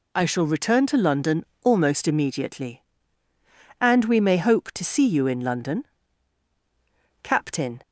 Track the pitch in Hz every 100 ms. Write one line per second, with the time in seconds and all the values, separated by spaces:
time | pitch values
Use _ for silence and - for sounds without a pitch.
0 | _ 185 175 - 156 156 - 240 269 277
1 | 175 139 147 156 - _ 247 220 147 147
2 | 170 151 139 131 - - 127 117 _ _
3 | _ _ _ _ _ _ - - 247 247
4 | 220 226 196 185 190 226 - - 180 -
5 | 269 156 131 123 123 123 127 180 - _
6 | _ _ _ _ _ _ _ _ _ _
7 | _ _ - 262 - - 127 120 _